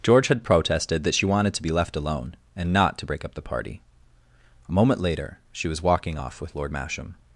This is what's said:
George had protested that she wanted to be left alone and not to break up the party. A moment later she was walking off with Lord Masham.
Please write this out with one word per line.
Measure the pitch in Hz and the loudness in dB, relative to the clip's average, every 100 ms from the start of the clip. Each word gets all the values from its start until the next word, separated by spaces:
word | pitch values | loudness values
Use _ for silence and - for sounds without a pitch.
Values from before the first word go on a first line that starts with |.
George | - 123 135 | 6 4 6
had | 127 | -2
protested | - 85 - 82 - 82 | 4 2 4 -2 0 0
that | 76 | 0
she | - | 0
wanted | 95 101 104 | 2 2 2
to | - | 0
be | 80 | -2
left | 82 85 | 0 0
alone | 80 73 76 62 - _ | -4 -4 -4 -6 -14 _
and | - 87 | -6 0
not | 95 90 - | 4 4 0
to | |
break | - 73 | -8 -6
up | - | -6
the | - | -12
party. | - 60 55 - _ _ _ _ _ _ _ _ - | -6 -6 -6 -14 _ _ _ _ _ _ _ _ 0
A | |
moment | 90 123 127 | 4 4 4
later | 90 76 69 - _ | 0 -2 -6 -14 _
she | - 85 | -8 -6
was | 78 | 0
walking | 87 87 87 | 2 2 0
off | 76 64 - | -8 -8 -10
with | - | -12
Lord | 73 71 | -8 -6
Masham. | 71 65 - 69 87 _ | -6 -6 -10 -12 -18 _